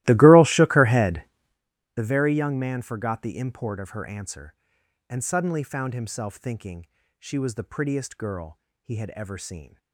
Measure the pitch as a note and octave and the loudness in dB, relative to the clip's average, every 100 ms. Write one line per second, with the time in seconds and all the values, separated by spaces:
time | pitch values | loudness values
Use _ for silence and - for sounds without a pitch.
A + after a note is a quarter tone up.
0 | - A2+ D3 E3 D3+ - D#3+ D3 A#2+ B2 | 4 8 10 10 8 4 4 4 4 4
1 | G2 E2 - _ _ _ _ _ _ - | 0 -2 -12 _ _ _ _ _ _ -8
2 | A2 C#3 D3 D3 D3 C3+ C3 B2+ - A2 | -2 0 2 0 -2 -4 -4 -6 -8 -8
3 | A#2 A2+ A#2 G2 B2+ - A#2 G2+ G2 G#2+ | -6 -6 -8 -8 -8 -8 -8 -8 -10 -12
4 | - G#2 G2+ - D2 _ _ _ _ _ | -10 -12 -12 -14 -18 _ _ _ _ _
5 | _ B2 - F3+ F3 D#3+ C#3 C#3 C3 B2 | _ -8 -4 -4 -2 -4 -6 -6 -6 -6
6 | A2+ - G#2+ - B2+ A2 G2 F2 E2 _ | -8 -8 -10 -10 -10 -10 -10 -14 -18 _
7 | _ _ - C#3+ C3 A2 G2+ - C#3+ C#3 | _ _ -8 -6 -6 -6 -10 -6 -4 -4
8 | B2+ - G#2+ F#2 D#2+ - _ _ - A2 | -8 -10 -8 -8 -12 -18 _ _ -10 -8
9 | G#2+ - G2 F#2+ - F2 C2+ _ _ | -8 -10 -10 -10 -12 -14 -16 _ _